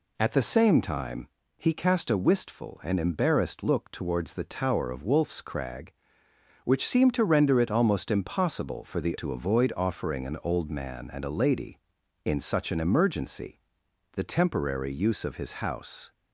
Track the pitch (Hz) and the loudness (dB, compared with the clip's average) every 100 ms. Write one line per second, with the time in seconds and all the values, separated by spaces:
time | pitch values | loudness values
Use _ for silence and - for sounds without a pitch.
0 | _ _ 110 139 - 226 226 147 - 71 | _ _ 0 2 2 4 6 6 4 -4
1 | 62 60 - _ _ _ 165 160 180 185 | -4 -8 -12 _ _ _ -2 0 0 0
2 | - 101 107 190 - - - - 80 92 | 2 2 2 2 -2 -12 -12 -8 -2 0
3 | 85 80 139 147 107 - 107 135 - - | 0 2 2 2 0 -2 0 -2 -2 -8
4 | 87 87 82 - 85 - 131 101 65 65 | -2 -2 -2 -6 -8 -4 0 0 -2 -4
5 | 80 147 151 - - 73 64 64 - _ | 0 0 0 -6 -8 -6 -6 -10 -14 _
6 | _ _ _ _ _ _ - 131 - 247 | _ _ _ _ _ _ 0 0 2 4
7 | 262 247 202 151 143 127 120 107 117 101 | 4 4 4 4 6 4 4 2 4 2
8 | - 101 90 - 180 - 69 60 - 87 | 2 -2 0 -2 -2 -2 -6 -8 -6 -2
9 | 80 - 76 64 80 113 127 - 92 - | -2 -2 -4 -4 0 2 2 0 -2 -2
10 | 85 69 65 76 82 87 78 76 67 62 | -4 -4 -4 -4 0 0 0 -4 -6 -8
11 | 64 69 71 78 139 131 55 - _ _ | -10 -6 -6 0 0 0 -4 -14 _ _
12 | _ _ - 73 - 95 - 82 82 127 | _ _ -2 -2 0 -2 0 0 2 4
13 | 190 82 65 - 57 _ _ _ _ _ | 2 0 -6 -8 -10 _ _ _ _ _
14 | _ - 90 - 180 90 71 67 67 69 | _ -6 -2 0 0 0 0 -2 -2 0
15 | 104 107 73 65 69 - 87 62 - - | -2 0 -6 -6 -8 -6 -6 -6 -10 -14
16 | - _ _ | -16 _ _